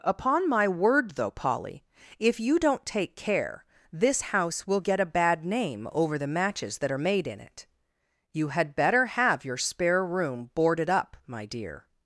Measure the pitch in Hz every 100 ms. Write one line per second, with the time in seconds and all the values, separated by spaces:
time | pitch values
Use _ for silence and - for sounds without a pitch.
0 | 180 190 262 311 370 233 208 175 208 285
1 | 226 139 104 - 139 120 98 - _ _
2 | - - 220 233 226 339 311 269 - 214
3 | 180 - - 190 76 52 _ _ _ 160
4 | 240 277 - 202 170 - - 196 185 190
5 | 180 175 170 170 165 226 190 107 110 151
6 | 165 151 143 160 190 - 104 - 139 135
7 | 165 202 139 101 - - - _ _ _
8 | _ _ _ 156 151 139 151 143 151 247
9 | 247 - 247 147 131 123 - - 175 185
10 | 185 185 160 123 120 - 165 165 160 185
11 | - - - 117 104 120 95 73 _ _